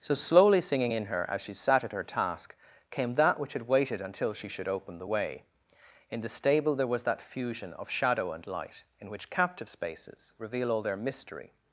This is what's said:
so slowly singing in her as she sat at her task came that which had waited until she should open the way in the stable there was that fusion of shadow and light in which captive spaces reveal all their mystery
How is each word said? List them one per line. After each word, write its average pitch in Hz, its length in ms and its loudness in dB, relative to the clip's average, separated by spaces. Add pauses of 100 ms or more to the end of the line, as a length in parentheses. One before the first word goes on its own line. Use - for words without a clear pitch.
so 147 120 2
slowly 185 460 8
singing 127 320 0
in 110 140 -2
her 98 240 -2
as 98 120 -4
she 104 120 -8
sat 135 300 4
at 110 80 -6
her 95 140 -4
task - 500 -4 (340)
came 123 260 -2
that 156 220 4
which 147 160 -6
had 117 140 -6
waited 131 320 2
until 98 340 -4
she - 140 -10
should 95 200 -6
open 92 300 -4
the 90 100 -10
way 98 380 -2 (680)
in 117 120 -6
the 110 80 -6
stable 143 480 2
there 131 100 0
was 120 160 -2
that - 180 -2
fusion 117 520 -6
of - 180 -10
shadow 120 400 0
and 82 160 -10
light 87 380 -8 (160)
in 104 100 -12
which 104 180 -10
captive 180 400 -2
spaces - 720 -10
reveal 120 320 -4
all 110 120 0
their 101 160 -2
mystery 107 560 -8 (180)